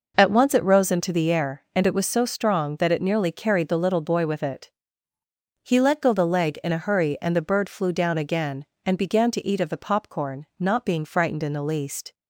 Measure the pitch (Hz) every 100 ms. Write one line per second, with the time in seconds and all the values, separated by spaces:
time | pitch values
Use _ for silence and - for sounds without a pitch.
0 | _ - 196 214 277 247 190 196 190 175
1 | 180 170 160 170 139 139 _ 185 190 190
2 | 196 240 240 - 220 185 147 147 170 170
3 | 185 214 175 - 220 196 160 165 185 180
4 | 151 170 160 151 143 131 - _ _ _
5 | _ _ _ _ _ _ - 247 269 294
6 | 262 196 170 180 160 147 170 165 202 202
7 | 156 147 170 170 165 196 196 - 185 170
8 | 170 160 147 165 151 135 - _ - 185
9 | 190 214 233 - - 196 165 - - 208
10 | - - 143 135 151 _ 180 233 - 165
11 | 151 180 170 151 151 147 147 156 139 -
12 | - _